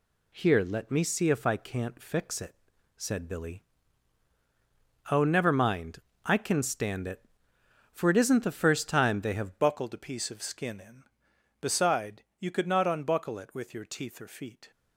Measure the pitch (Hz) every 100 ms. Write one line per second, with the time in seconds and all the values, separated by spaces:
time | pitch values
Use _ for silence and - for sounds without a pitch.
0 | _ _ _ - 175 127 90 110 - 143
1 | 170 - 165 139 127 110 - 127 117 -
2 | - 160 - - 92 _ _ _ _ _
3 | - 98 85 87 82 90 _ _ _ _
4 | _ _ _ _ _ _ _ _ _ _
5 | - 143 147 175 175 135 120 92 82 -
6 | _ _ - 202 - 170 127 - 107 95
7 | 90 - _ _ _ _ _ _ _ -
8 | 175 185 247 247 - - 160 151 - 151
9 | 123 101 107 101 101 - 151 - 120 110
10 | - 123 - 107 - - 127 101 98 127
11 | _ _ _ _ _ _ 139 - 180 139
12 | 107 104 _ _ 180 175 175 185 175 160
13 | 147 160 - 107 95 131 120 117 107 -
14 | 127 - 107 - 131 - - _ _